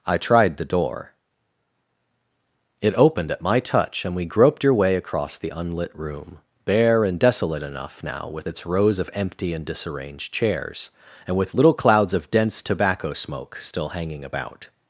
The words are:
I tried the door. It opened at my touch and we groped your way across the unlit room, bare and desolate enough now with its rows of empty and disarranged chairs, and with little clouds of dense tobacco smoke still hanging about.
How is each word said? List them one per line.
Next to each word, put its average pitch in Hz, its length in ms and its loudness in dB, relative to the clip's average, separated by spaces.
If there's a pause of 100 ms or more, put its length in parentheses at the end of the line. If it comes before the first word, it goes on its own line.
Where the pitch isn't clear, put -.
I 87 120 0
tried 104 400 4
the 80 80 -4
door. 82 480 -4 (1700)
It 104 140 2
opened 104 360 2
at - 100 -6
my 98 180 0
touch - 440 -2
and 90 120 -4
we 90 100 -2
groped 123 400 4
your 139 100 4
way 95 220 4
across 78 420 -4
the 80 120 -8
unlit 85 440 -6
room, 76 460 -10 (260)
bare 113 380 4
and 90 160 -2
desolate 80 420 2
enough 71 400 -10
now 67 300 -8
with 78 160 -8
its - 200 -8
rows 95 340 4
of 85 140 -4
empty 92 400 -4
and 80 120 -6
disarranged 71 680 -8
chairs, - 580 -2 (360)
and 92 100 -2
with 95 180 0
little 147 200 6
clouds 107 380 4
of 92 180 -2
dense 110 320 2
tobacco 92 520 0
smoke 67 480 -8
still - 280 -6
hanging 80 340 -8
about. 67 440 -10 (220)